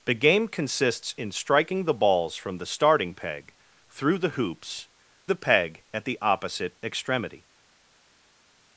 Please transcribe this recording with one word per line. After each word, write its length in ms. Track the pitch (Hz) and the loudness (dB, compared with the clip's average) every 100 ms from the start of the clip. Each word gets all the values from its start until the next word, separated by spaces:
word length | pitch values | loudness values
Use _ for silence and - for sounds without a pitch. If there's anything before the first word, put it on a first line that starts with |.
The 80 | - | -2
game 320 | 117 143 196 226 | 4 4 4 0
consists 640 | - 139 - 127 - - | -4 -4 0 0 0 -8
in 160 | - 110 | -8 -8
striking 540 | - - 143 - 185 | -6 2 2 4 -2
the 80 | 170 | -2
balls 420 | 120 104 90 82 | 2 4 4 0
from 220 | - 101 90 | -6 -8 -8
the 80 | |
starting 480 | 87 - 151 156 90 | -8 2 4 4 0
peg 400 | 85 85 73 - _ _ _ _ | -6 -8 -8 -12 _ _ _ _
through 300 | - 139 190 | -2 0 0
the 180 | 170 | -2
hoops 520 | 135 101 80 - - - _ _ _ | -2 -4 -4 -12 -12 -14 _ _ _
the 100 | - | -6
peg 480 | - 139 107 85 80 _ | -4 4 4 4 -8 _
at 120 | 107 | -8
the 120 | 131 120 | -6 -2
opposite 560 | 107 95 92 - 90 _ | 2 2 0 -6 -6 _
extremity. 640 | 113 - - 127 90 71 _ _ _ _ _ _ _ _ _ _ _ _ _ | -10 -8 -4 -4 -4 -10 _ _ _ _ _ _ _ _ _ _ _ _ _